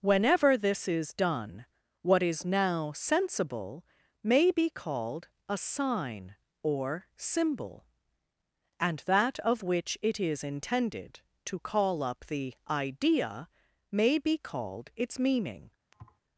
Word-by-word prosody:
Whenever 255 - +6
this 200 -2 0
is 165 -4 -1
done, 125 - -2 0.4
what 185 +1 +5
is 170 -2 0
now 180 -5 +1
sensible 160 - -1 0.4
may 275 +11 +6
be 330 -2 +2
called 145 - -6 0.2
a 205 0 -1
"sign" 140 - -3 0.3
or 145 +3 -2
"symbol," 325 -4 -2 0.9
and 170 -3 0
that 205 +7 +4
of 230 -3 +1
which 175 -1 -1
it 220 -1 0
is 155 -6 -1
intended 215 - -3 0.3
to 190 - -5
call 190 -4 0
up 125 -1 -5
the 135 -5 -5 0.2
"idea" 145 - 0 0.4
may 225 +9 +4
be 315 +1 +1
called 115 - -8
its 245 +2 -4
"meaning." 255 -2 -1
185 Hz, 115 wpm, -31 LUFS, 145-240 Hz, 0.9 s, Whenever